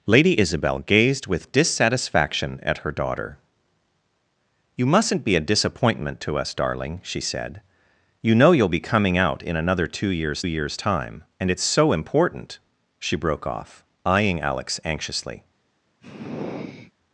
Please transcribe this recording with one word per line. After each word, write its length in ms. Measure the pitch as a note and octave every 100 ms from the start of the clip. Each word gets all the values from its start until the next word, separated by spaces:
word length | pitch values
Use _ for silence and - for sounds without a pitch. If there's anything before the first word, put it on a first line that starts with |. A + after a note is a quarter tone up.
| -
Lady 340 | A#2 E3+ B2
Isabel 400 | F2+ D#2 D2 C2+
gazed 480 | C#2 G#2 B2 C3+ -
with 240 | E2+ -
dissatisfaction 1080 | B2+ E3+ - A#2 B2 - E2+ D2 - F2 C2+
at 160 | - D2+
her 120 | D#2+
daughter. 460 | D2+ C2+ B1+ A1+ C#2+ _ _ _ _ _ _ _ _ _ _ _ _ _ -
"You 80 |
mustn't 400 | B2 F3+ A3+ F#3
be 100 | A#2+
a 60 | F2
disappointment 800 | D2+ G#2 F#2+ - - - D2 -
to 160 | - C#2+
us, 160 | C2
darling," 480 | - C2 B1+ C2 F2+
she 160 | - -
said. 400 | - C2 A#1+ D2 _ _ _ _ _ _
"You 120 | A2+
know 200 | A2+ D3
you'll 160 | E3 F#2+
be 100 | E2
coming 380 | - - G2+ F2+
out 260 | F2+ C2
in 140 | - E2
another 300 | E2+ F2+ D#2+
two 200 | - G#2
years 360 | E2+ D#2 D2
years' 360 | F#2 D#2 D2 -
time, 480 | G#2+ F2 A#1 A1 _ _
and 120 | F#2
it's 120 | F3
so 300 | - - D#3
important" 680 | F2 D2 C#3+ F3 B1 - - _ _ _ _
She 160 | -
broke 320 | E2+ D#2 C#2+ C#2
off, 380 | A1 - - _ _ F#2
eyeing 340 | F#2+ G#2+ E2+
Alex 400 | D2 C2 C2+ - E2
anxiously. 580 | D2+ - - - A1+ _ _ _ _ _ _ - - - - - - - - - _ _